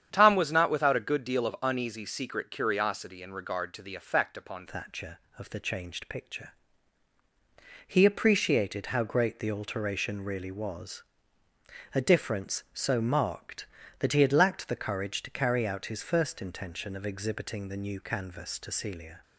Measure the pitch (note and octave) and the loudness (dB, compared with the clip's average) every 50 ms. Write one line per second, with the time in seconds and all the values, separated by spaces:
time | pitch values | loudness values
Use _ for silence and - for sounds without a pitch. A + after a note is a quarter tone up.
0 | _ _ - G3 G#3 G#3+ G3+ F#3+ E3 C#3 D#3 E3 E3 - D#3 C#3+ D3+ C#3+ C3 A#2+ | _ _ 6 8 8 10 10 6 2 4 4 4 4 4 2 4 4 4 4 2
1 | G#2 - D3 C#3+ B2 B2+ B2+ B2 A#2 A2+ G2 - - C3 C3 B2+ B2 A#2 G#2 A2+ | 2 2 0 0 0 0 0 2 2 0 -2 0 -2 -2 0 0 -4 -4 -6 -8
2 | G#2 - - - C3+ B2 - G#2+ - - - - B2+ A2+ G#2 G2+ G#2 G#2+ G2 - | -10 -10 -6 -6 -6 -4 -4 -6 -6 -6 -6 -2 0 0 2 2 0 0 -2 -4
3 | - F#2+ F#2 F2+ F2+ F#2+ F#2+ F#2+ F#2 - F#2+ F2+ F2 F2 - - F#2+ G2 F#2 F2 | -10 -12 -12 -12 -12 -10 -10 -10 -6 -4 -4 -4 -4 -6 -8 -14 -12 -10 -10 -12
4 | - - - D3 A2 - - G2+ _ - G2 F#2 F2+ - - F2+ - - - - | -8 0 0 0 0 0 -6 -16 _ -10 -12 -12 -10 -10 -10 -10 -10 -8 -10 -10
5 | - E2 F2 _ _ _ _ - G2+ - - G#2 - - A2+ F#2+ F2 F2 F2 - | -10 -10 -12 _ _ _ _ -14 -12 -10 -10 -8 -6 -4 -6 -6 -6 -8 -10 -12
6 | - _ - B2+ _ _ - - - - _ _ _ _ _ _ _ _ _ _ | -12 _ -10 -10 _ _ -14 -14 -14 -16 _ _ _ _ _ _ _ _ _ _
7 | _ _ _ _ _ _ _ _ _ _ _ - - - - - - _ - F#3+ | _ _ _ _ _ _ _ _ _ _ _ -20 -20 -20 -20 -20 -20 _ 6 8
8 | F#3+ G3+ G3 - - A3 G#3 F3+ - - C#3+ A#2 G2+ F#2+ - G2+ - - B2 B2 | 8 8 6 4 4 4 4 4 4 4 4 2 2 0 -4 -8 -6 -2 0 0
9 | A2+ G#2+ - B2+ A#2 A2+ - - - G#2+ G#2 G2+ G#2+ - - A2+ G#2+ G2+ G2 - | 0 2 2 2 2 2 0 -2 -4 -2 -2 -2 -6 -6 -4 -2 -2 -2 -2 -2
10 | - - G#2 G2+ G2 G2+ G2 F#2+ F#2 F#2+ F#2+ G2+ G#2+ G2+ E2+ F2 G2 G2 - - | -2 -4 -4 -4 -4 -4 -4 -4 -4 -6 -6 -6 -6 -6 -6 -8 -10 -12 -14 -16
11 | - _ _ _ _ _ _ _ _ _ _ _ _ - - - - - - C#3 | -16 _ _ _ _ _ _ _ _ _ _ _ _ -20 -20 -20 -18 -2 -2 0
12 | B2+ - F3+ D#3 - - A2+ G2 G2 - - - - _ _ - - - C3 A#2 | 6 6 6 6 6 -2 -4 -4 -2 -6 -8 -10 -10 _ _ -6 0 0 2 2
13 | A2+ A#2 C#3 D3+ A#2+ F#2 E2+ - _ - - - - _ - - - - - _ | 2 2 2 2 2 0 -2 -6 _ -16 -16 -16 -16 _ -20 -20 -20 -20 -6 _
14 | - C3 - D3 C#3+ B2+ C3+ D3+ F3+ F#3+ - - - - A#2+ - - - G#2 F#2+ | -2 2 6 6 6 6 8 6 6 6 4 -6 -6 -6 -6 -4 -2 -4 -2 -2
15 | G2 G2+ - - - - - - C#3 B2 B2 B2 A2+ G2+ G2 G2 - - A2+ - | -4 -4 -6 -8 -8 -8 -4 0 0 2 2 2 2 0 -2 -4 -6 -8 -8 -8
16 | - - - E3+ D#3+ - - - G#2 F2+ - - G2 F2 F2 - - G2+ F#2+ F#2+ | -4 0 2 2 2 0 -4 -8 -10 -8 -8 -8 -10 -8 -8 -8 -8 -8 -8 -4
17 | G2 G#2 F#2+ G2 G#2 A2 G#2+ - G#2+ - - G#2 G2 F#2+ G2 G2 G2+ G2+ G2+ F#2+ | -4 -6 -6 -2 -2 -2 -2 -2 -6 -6 -6 -6 -6 -4 -4 -4 -4 -4 -4 -6
18 | _ - A#2 G2+ F#2 F#2 E2+ - - - - - - - - - - A2 F#2 E2+ | _ -4 -4 -4 -4 -6 -10 -12 -10 -10 -10 -10 -8 -8 -8 -6 -6 -6 -8 -8
19 | D#2+ - E2 - _ _ _ | -12 -14 -16 -18 _ _ _